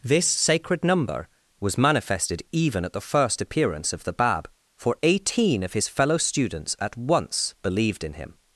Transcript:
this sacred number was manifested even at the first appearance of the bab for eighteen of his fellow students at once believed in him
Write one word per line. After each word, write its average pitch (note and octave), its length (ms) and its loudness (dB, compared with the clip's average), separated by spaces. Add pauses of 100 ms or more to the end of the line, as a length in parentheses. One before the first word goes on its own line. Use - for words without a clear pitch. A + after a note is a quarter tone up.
this D3+ 240 2
sacred - 560 0
number C#3+ 440 0 (320)
was G2 180 0
manifested A2+ 640 0 (100)
even C#3+ 340 0
at F2 80 -8
the - 140 -8
first C#3 320 2
appearance F#2+ 540 -2
of E2 100 -10
the F#2 100 -4
bab A2 340 0 (280)
for - 280 0
eighteen F#3 580 2
of F#2 120 -4
his G#2+ 140 0
fellow D3 300 2
students E2+ 640 -2
at G#2+ 180 -6
once B2+ 640 -2
believed G2 420 0
in D#2 100 -6
him D#2+ 240 -14 (180)